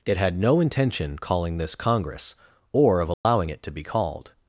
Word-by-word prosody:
It 100 - +1
had 95 -2 +1
no 125 - +4
intention 130 - 0
calling 85 -1 -2
this 80 -1 -3
Congress 115 -4 -2 0.4
or 90 - +5
of 85 - -2
allowing 105 0 +1
it 75 - -10
to - - -9
be - - -11
called. - - -4
95 Hz, 185 wpm, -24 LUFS, 85-115 Hz, 0.4 s, or